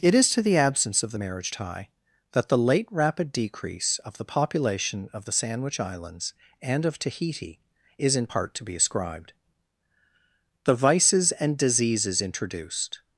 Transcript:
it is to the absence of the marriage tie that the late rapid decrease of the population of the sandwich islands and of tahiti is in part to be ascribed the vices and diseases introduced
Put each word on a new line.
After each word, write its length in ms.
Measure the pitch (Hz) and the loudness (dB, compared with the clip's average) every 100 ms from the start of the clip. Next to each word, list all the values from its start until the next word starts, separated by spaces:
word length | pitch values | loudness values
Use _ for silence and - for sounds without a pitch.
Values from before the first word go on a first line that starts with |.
it 140 | 175 | 6
is 160 | 233 254 | 6 4
to 100 | - | 2
the 160 | 214 175 | 4 4
absence 460 | 139 139 110 98 | 4 2 0 -2
of 80 | 110 | -2
the 80 | 110 | -4
marriage 340 | 98 92 - | -4 -6 -8
tie 380 | - 92 90 98 _ _ _ _ | -8 -8 -8 -12 _ _ _ _
that 160 | 127 - | 0 2
the 100 | 123 | 2
late 300 | 120 160 226 | 4 2 0
rapid 440 | 175 151 - 156 | 0 0 0 -4
decrease 680 | 135 110 - 85 90 - - | -2 -4 -6 -10 -6 -4 -4
of 120 | - - | -8 -12
the 80 | |
population 840 | 104 147 151 165 123 98 - 104 95 | -4 0 0 2 0 0 -4 -6 -8
of 140 | 107 | -12
the 80 | 101 | -4
sandwich 480 | - 113 113 135 - | -4 -2 -4 -6 -4
islands 520 | 95 90 85 85 - _ _ _ | -6 -6 -12 -10 -12 _ _ _
and 240 | 131 139 | -2 0
of 120 | 160 - | 0 -2
tahiti 640 | - - 165 151 85 - _ _ _ - | -8 -4 -6 -6 -12 -14 _ _ _ -2
is 180 | 135 | 0
in 120 | 135 | 2
part 300 | 117 - 90 - | 0 -4 -4 -8
to 80 | |
be 100 | 107 | -10
ascribed 600 | 87 - 107 87 80 - _ _ _ _ _ _ _ _ _ _ _ _ _ | -2 0 0 -4 -8 -14 _ _ _ _ _ _ _ _ _ _ _ _ _
the 100 | - | 2
vices 560 | 120 135 175 - 190 175 | 6 6 6 4 4 2
and 240 | - 151 143 | 0 -2 2
diseases 640 | 135 120 117 113 98 92 | 2 2 2 0 0 -2
introduced 800 | 95 - 98 87 80 - - - _ | -4 -6 -6 -6 -8 -8 -8 -10 _